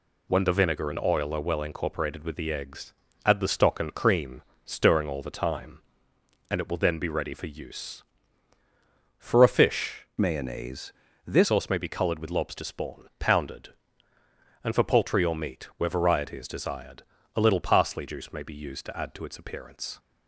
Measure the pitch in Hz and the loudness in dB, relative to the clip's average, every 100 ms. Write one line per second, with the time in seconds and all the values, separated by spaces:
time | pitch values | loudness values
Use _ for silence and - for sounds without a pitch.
0 | _ _ _ 92 92 90 90 76 76 - | _ _ _ 2 4 4 2 0 -4 -2
1 | 90 82 73 76 78 78 76 - 87 - | 0 0 0 -2 -2 -2 -4 -4 -6 -2
2 | 76 76 80 78 78 76 69 - - _ | -4 -4 -8 -6 -4 -4 -6 -14 -18 _
3 | _ _ - 104 95 - 92 - 80 - | _ _ 0 2 0 4 2 2 -6 0
4 | 117 92 67 67 _ _ - - 104 80 | 2 2 -2 -12 _ _ -14 2 4 4
5 | 76 69 71 - 85 78 65 - _ _ | 0 -6 -8 -4 -2 -2 -8 -20 _ _
6 | _ _ _ _ _ 95 85 87 90 82 | _ _ _ _ _ -4 -2 0 0 0
7 | 85 76 71 71 78 73 65 - - - | -4 -4 -6 -8 -10 -10 -14 -12 -14 -16
8 | _ _ _ _ _ _ _ _ _ _ | _ _ _ _ _ _ _ _ _ _
9 | _ _ - 120 123 - 123 - - - | _ _ 2 8 8 8 4 4 -8 -10
10 | - - 95 76 65 58 62 65 - _ | -10 0 0 0 -4 -6 -8 -10 -14 _
11 | _ _ - 117 202 104 - 92 82 - | _ _ 0 2 4 2 2 -2 -2 -2
12 | 90 82 80 87 78 - - - 76 - | -2 -2 -2 -2 -2 -8 -12 -8 -10 -10
13 | - _ - 95 73 58 - _ _ _ | -20 _ 2 2 2 -12 -16 _ _ _
14 | _ _ _ _ _ _ 117 113 113 120 | _ _ _ _ _ _ -2 0 4 4
15 | - 104 85 80 76 - - _ 85 87 | 4 2 2 0 -6 -8 -20 _ 0 2
16 | 87 78 71 69 67 73 - 67 67 65 | 4 2 0 -10 -8 -8 -6 -8 -12 -18
17 | _ _ _ - 110 92 - 98 87 - | _ _ _ 2 4 4 4 4 4 -4
18 | 71 71 - 80 71 73 71 67 - 80 | -8 -10 -8 -10 -10 -10 -10 -10 -10 -8
19 | 76 - 78 - - 73 64 69 - - | -8 -8 -12 -10 -12 -12 -12 -12 -12 -14
20 | _ _ | _ _